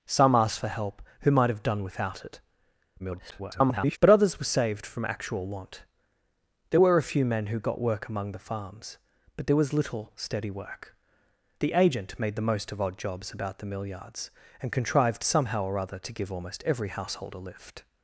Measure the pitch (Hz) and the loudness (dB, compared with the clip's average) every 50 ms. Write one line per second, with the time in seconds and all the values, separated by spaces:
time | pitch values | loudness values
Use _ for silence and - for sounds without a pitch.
0 | _ - - - 135 135 127 117 110 110 - - - 107 92 117 107 101 - - | _ -2 4 6 6 6 8 6 4 4 0 -6 -6 -6 -4 -4 -6 -6 -6 -10
1 | - - - _ - 147 143 135 123 120 113 104 - 127 104 104 98 92 - - | -20 -20 -20 _ 2 4 6 6 4 4 0 0 -2 -2 -2 0 -4 -6 -4 -4
2 | 104 95 92 - - - - - _ _ _ _ _ _ _ _ _ _ _ - | -6 -6 -6 -10 -14 -16 -18 -18 _ _ _ _ _ _ _ _ _ _ _ -10
3 | 92 92 90 87 - - - - 98 95 - - 135 131 117 104 123 139 - - | -8 -8 -8 -8 -12 -18 -12 -12 -12 -10 0 2 2 2 2 0 0 -2 2 6
4 | - 185 208 202 214 185 - - 143 - - 139 120 110 104 104 - - - 123 | 8 8 8 8 6 2 0 -4 -6 -2 0 2 2 0 -2 -4 -8 -10 -8 -6
5 | 113 107 104 - - - 120 98 92 95 101 95 95 _ - - - _ _ _ | -6 -6 -6 -8 -6 -6 -6 -6 -6 -6 -8 -10 -10 _ -18 -20 -20 _ _ _
6 | _ _ _ _ _ _ _ _ _ _ _ _ _ _ - 165 185 180 175 165 | _ _ _ _ _ _ _ _ _ _ _ _ _ _ 6 6 8 8 6 4
7 | 135 - - 147 131 120 117 110 104 104 117 110 - 127 - - 117 120 110 101 | 4 2 2 2 2 2 2 0 0 -2 -4 -2 -2 -2 -2 0 0 0 0 -2
8 | - - 110 104 101 101 98 101 - - 113 107 101 92 104 107 - - - _ | -4 -6 -4 -4 -4 -6 -8 -10 -8 -6 -6 -6 -6 -10 -14 -14 -16 -16 -16 _
9 | _ _ _ _ _ _ _ - 139 - 143 151 151 135 147 151 147 - - 110 | _ _ _ _ _ _ _ -6 2 2 4 4 4 4 2 0 0 0 -4 -8
10 | 107 - _ - - - - 107 104 104 95 98 92 - - - - - _ _ | -8 -10 _ -12 -8 -4 -4 -4 -4 -4 -6 -8 -10 -10 -12 -16 -16 -20 _ _
11 | _ _ _ _ _ _ _ _ _ _ _ _ - 147 - 175 190 175 127 110 | _ _ _ _ _ _ _ _ _ _ _ _ -2 2 4 6 6 6 4 2
12 | 95 - - - 117 107 104 113 110 113 110 101 - - 107 101 101 92 92 - | -6 -6 -6 -4 -2 -2 0 0 0 2 0 0 -2 -6 -4 -2 -2 -2 -2 -4
13 | - 101 92 95 - - - 120 107 95 95 - 107 101 101 98 101 98 92 90 | -6 -6 -6 -6 -10 -12 -8 -6 -6 -6 -6 -8 -8 -6 -6 -6 -6 -8 -8 -10
14 | - 110 - - - - _ - - - - - - 120 - 127 120 - - 147 | -14 -14 -12 -12 -12 -12 _ -20 -20 -20 -14 -8 -8 -2 -2 -2 -2 2 2 4
15 | 127 117 110 - - - - 156 135 104 113 107 95 95 98 101 95 95 - 95 | 4 4 0 -2 -4 2 2 2 2 2 -2 -4 -2 -2 -2 -4 -4 -4 -8 -12
16 | - - 117 - 101 92 95 90 87 90 - - - 160 139 117 110 95 - - | -10 -10 -6 -6 -6 -4 -4 -8 -8 -10 -12 -6 -4 -4 -2 -2 -4 -6 -6 -8
17 | 95 - - - 98 95 92 92 92 92 - - - - _ - _ _ _ _ | -8 -8 -8 -10 -10 -12 -10 -12 -12 -12 -14 -16 -20 -20 _ -20 _ _ _ _